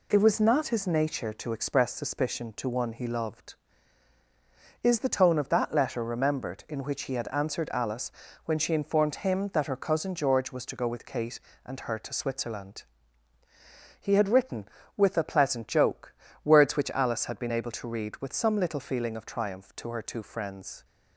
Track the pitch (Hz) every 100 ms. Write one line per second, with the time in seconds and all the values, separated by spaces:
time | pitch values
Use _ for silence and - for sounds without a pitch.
0 | _ 208 214 202 220 269 208 226 185 160
1 | 156 - 113 107 123 113 - 135 120 -
2 | - - 127 - 117 - 131 123 120 113
3 | 120 117 113 104 - - _ _ _ _
4 | _ _ _ _ _ _ - _ 240 233
5 | 254 - 180 160 139 175 - 147 127 123
6 | 117 120 139 139 104 95 - 143 131 139
7 | - 123 107 143 151 - 160 123 113 117
8 | - - - - - 156 - 160 147 156
9 | 151 - 190 185 202 160 143 131 - 156
10 | 190 180 143 131 131 131 - 120 120 120
11 | - 127 117 - - - - 131 - 110
12 | - - 139 131 120 107 95 - - _
13 | _ _ _ _ _ _ - - - -
14 | - 196 196 247 247 117 98 - - -
15 | 196 - - 160 139 120 117 156 127 -
16 | - _ - - 147 151 147 - 135 -
17 | 127 117 - 113 120 117 117 - 120 113
18 | 107 - 131 - 220 214 180 143 - 127
19 | 117 110 - - 107 95 - - 117 117
20 | - 117 104 - 101 98 - - _ _
21 | _